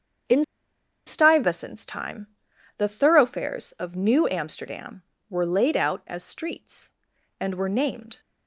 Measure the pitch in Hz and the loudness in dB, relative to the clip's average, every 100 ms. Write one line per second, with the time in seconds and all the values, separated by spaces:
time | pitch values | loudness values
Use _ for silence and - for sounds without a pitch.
0 | _ _ _ 262 302 _ _ _ _ _ | _ _ _ 2 2 _ _ _ _ _
1 | - - 311 320 208 165 - 214 - - | -8 4 4 6 2 -2 -8 -10 -10 -8
2 | 67 78 208 _ _ _ _ - 208 - | -8 -10 -14 _ _ _ _ -4 -4 2
3 | 294 330 254 180 143 - - - 175 180 | 6 6 6 0 -6 -4 -6 -6 -8 -2
4 | 202 269 330 175 156 - - - - 185 | 2 4 2 -2 -6 -8 -8 -10 -12 -16
5 | _ _ _ 180 170 185 262 294 147 185 | _ _ _ -4 0 2 2 2 -2 -4
6 | - 175 - - 339 - - - - _ | -8 -10 -8 -8 -10 -10 -6 -6 -6 _
7 | _ _ _ _ 190 180 190 208 285 - | _ _ _ _ -6 -2 -2 0 -2 -6
8 | - - _ _ | -14 -16 _ _